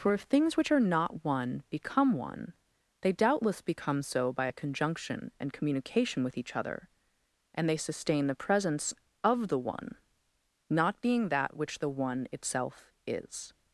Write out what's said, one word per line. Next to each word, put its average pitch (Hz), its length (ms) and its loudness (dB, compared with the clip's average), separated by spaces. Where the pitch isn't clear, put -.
For 202 140 4
if 202 80 -6
things 311 340 4
which 311 140 2
are 294 80 6
not 170 440 2
one 135 460 0
become 269 440 2
one, 127 400 -4
they 190 100 4
doubtless 220 500 2
become 147 400 -2
so 127 320 0
by 131 140 0
a 127 80 -2
conjunction - 840 -4
and 143 140 -4
communication 147 720 0
with 123 140 -4
each - 180 -8
other, - 320 -6
and 165 140 0
they 160 80 2
sustain 151 500 0
the 139 80 0
presence 196 600 0
of 233 260 2
the 143 80 2
one, - 380 -6
not 165 320 2
being 240 260 2
that 139 260 0
which - 260 -6
the 147 100 0
one 131 420 -2
itself - 600 -6
is. - 460 -8